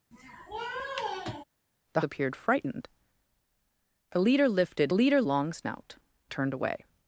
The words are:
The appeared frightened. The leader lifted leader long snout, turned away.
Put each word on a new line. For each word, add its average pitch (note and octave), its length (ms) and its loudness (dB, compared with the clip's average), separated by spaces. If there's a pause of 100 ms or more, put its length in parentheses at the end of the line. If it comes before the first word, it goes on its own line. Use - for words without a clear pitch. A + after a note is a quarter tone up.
(1900)
The D#3 100 2
appeared C#3 320 -4
frightened. - 540 -2 (1200)
The F3+ 80 -2
leader C4 300 4
lifted F3 420 2
leader C4 340 4
long C#3+ 260 0
snout, - 460 -10 (340)
turned C3+ 240 -2
away. A2+ 300 -4 (220)